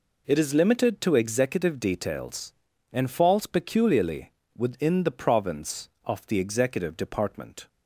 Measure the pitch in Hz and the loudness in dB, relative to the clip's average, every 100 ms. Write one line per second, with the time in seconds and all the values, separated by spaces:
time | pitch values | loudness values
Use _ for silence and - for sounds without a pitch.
0 | _ _ - 147 147 147 185 240 240 208 | _ _ 0 2 4 4 4 4 2 2
1 | 190 135 113 110 131 185 175 139 101 90 | 2 4 2 0 0 2 -2 0 -2 -2
2 | 92 71 62 - - _ _ _ _ 120 | -4 -6 -8 -12 -14 _ _ _ _ -4
3 | 131 - 175 208 - 180 - 220 226 135 | -4 2 4 4 0 -6 -2 0 4 4
4 | 85 71 - _ _ - 120 - 151 185 | 2 -4 -12 _ _ -4 -4 0 0 2
5 | 165 - - 117 98 76 76 - - _ | -2 -2 2 2 0 -6 -10 -12 -14 _
6 | - 104 - 101 95 110 127 113 85 76 | -8 -8 -2 -2 0 0 -2 -2 -6 -6
7 | 95 - 104 - 60 - - _ | -6 -4 -4 -6 -16 -16 -20 _